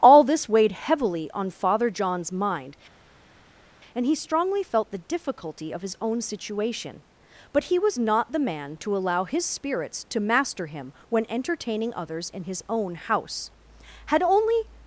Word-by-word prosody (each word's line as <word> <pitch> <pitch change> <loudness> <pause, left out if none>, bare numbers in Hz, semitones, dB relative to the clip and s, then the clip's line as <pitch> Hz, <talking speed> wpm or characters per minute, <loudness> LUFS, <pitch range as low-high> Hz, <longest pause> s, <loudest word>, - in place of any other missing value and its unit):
All 285 +4 +13
this 300 -3 +1
weighed 215 -1 +6
heavily 195 - -1
on 195 -2 -3
Father 215 +7 +2
John's 180 -2 -2
mind, 185 -8 -3 1.2
and 245 0 -1
he 305 +4 +3
strongly 355 +7 0
felt 225 - 0
the 200 - -7
difficulty 170 - -7
of - - -7
his 195 -1 -6
own 225 +1 -1
situation; 215 +1 -4 0.5
but 290 +1 +2
he 360 0 +2
was 420 -6 +1
not 225 0 +2
the 320 - -1
man 155 - -3
to 205 +5 -3
allow 185 -1 0
his 325 - 0
spirits 280 -6 -1
to 230 - -3
master 225 -4 +2
him 140 -3 -12 0.2
when 225 -1 +1
entertaining 235 -3 -3
others 165 0 -6
in 190 -3 -11
his 185 -1 -5
own 210 -5 -2
house. - - -2 0.6
Had 310 +2 +4
only 435 +5 +4
220 Hz, 160 wpm, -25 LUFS, 185-280 Hz, 1.2 s, All